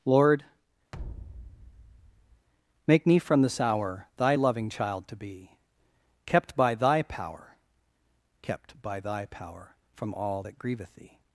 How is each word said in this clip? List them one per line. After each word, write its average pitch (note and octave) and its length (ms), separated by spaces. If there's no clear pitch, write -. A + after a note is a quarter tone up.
"Lord, C#3+ 400
make D#3 180
me F3 140
from C#3+ 240
this C3 180
hour G#2+ 560
Thy C3 180
loving A#2+ 380
child G2+ 380
to A2 80
be, F#2+ 400
Kept - 320
by B2 200
Thy C#3 260
power, - 540
Kept - 380
by G2+ 200
Thy G2+ 260
power, F2 480
From G#2+ 220
all G2 300
that G2 160
grieveth A#2+ 380
Thee." - 220